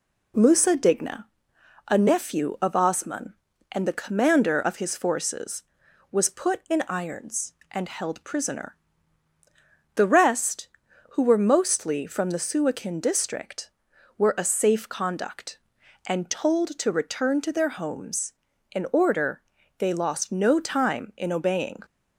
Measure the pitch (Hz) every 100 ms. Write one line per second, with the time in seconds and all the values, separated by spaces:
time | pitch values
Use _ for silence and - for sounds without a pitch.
0 | _ _ _ - 233 320 359 302 175 -
1 | - - - _ _ _ _ - - 202
2 | 208 349 - 160 147 - 190 185 180 185
3 | 170 - - _ _ _ _ 196 190 -
4 | - 202 269 330 185 151 160 - 185 -
5 | 180 156 - - - - _ _ _ _
6 | _ 196 196 - 359 370 _ 320 - 180
7 | 175 143 - - - _ _ 196 180 -
8 | 165 165 - 294 277 135 - _ _ _
9 | _ _ _ _ _ _ _ _ _ -
10 | 196 320 330 240 - - - _ _ _
11 | _ - 240 220 208 311 370 - 165 147
12 | 139 - 185 175 - 302 294 247 190 170
13 | 240 392 - - - - - _ _ _
14 | _ - 208 - 180 - - - - -
15 | 185 180 - - - - _ _ _ _
16 | - 185 175 - 311 330 339 294 226 160
17 | - - 262 285 302 311 311 - 160 -
18 | - - - _ _ _ _ 190 180 294
19 | 359 175 143 - _ _ _ _ 190 175
20 | 170 156 - 185 208 311 320 269 247 143
21 | - - 180 170 180 185 131 - - _
22 | _